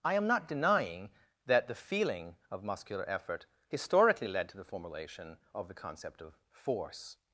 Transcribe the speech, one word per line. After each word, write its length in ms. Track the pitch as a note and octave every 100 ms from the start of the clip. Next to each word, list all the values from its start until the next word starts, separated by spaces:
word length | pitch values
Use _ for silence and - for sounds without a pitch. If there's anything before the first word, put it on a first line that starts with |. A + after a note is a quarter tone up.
I 120 | D#3+
am 100 | G3+
not 220 | G#3 A#3+ D#3+
denying 640 | D3 E3 G3+ F#2+ F2 G2+ _ _ _
that 220 | - B2 -
the 80 |
feeling 600 | A#2 - G3+ F#3 F2+ E2+ E2+ _
of 140 | F#2
muscular 440 | G#2 F#2+ - G2+ -
effort 380 | F#2+ - E2+ - _ _
historically 580 | C#3 - F3+ A3+ - G#2+
led 220 | F#2+ F2+
to 80 | G2
the 60 |
formulation 760 | F#2 F#2+ E2+ D#2 D#2 - E2 D#2+ _
of 140 | G2+ F2+
the 60 |
concept 480 | F#2+ F2+ D#2 E2 -
of 160 | D#2+ _ _
force. 680 | _ - A2+ D2 - - - _